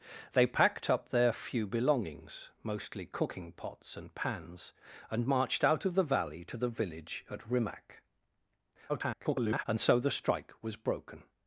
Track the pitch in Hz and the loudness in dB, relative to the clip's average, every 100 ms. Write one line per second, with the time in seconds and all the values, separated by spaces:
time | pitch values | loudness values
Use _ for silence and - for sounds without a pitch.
0 | - - - 131 123 - 196 - - 131 | -16 -18 0 2 4 6 4 4 0 0
1 | - 120 120 - - 120 104 117 131 139 | 2 4 4 2 -4 -2 0 0 2 2
2 | 85 73 - - - _ 110 104 - 101 | 0 -8 -14 -16 -16 _ -6 -6 -6 -10
3 | 90 - 156 - 85 - 104 - - - | -8 -2 -2 -2 -10 -8 -10 -10 -12 -12
4 | 82 - 135 101 87 90 - _ - - | -10 -4 -4 -4 -8 -12 -14 _ -20 -20
5 | - 113 120 131 127 - 143 151 190 175 | -4 -2 2 2 2 2 4 4 2 0
6 | 160 117 82 80 87 117 123 113 95 80 | 2 2 0 -6 -8 -2 -2 0 -4 -4
7 | 80 - - 101 110 123 107 - - - | -10 -12 -10 -12 -2 0 0 -4 -18 -20
8 | _ _ _ _ _ _ _ _ - 147 | _ _ _ _ _ _ _ _ -6 -2
9 | 131 113 - 139 110 110 - 110 - 123 | -2 -2 -2 0 2 0 0 2 6 6
10 | 131 - - 85 - - 113 - - 107 | 4 0 0 0 -4 -8 -8 -4 -2 -2
11 | - 82 - _ | -6 -16 -18 _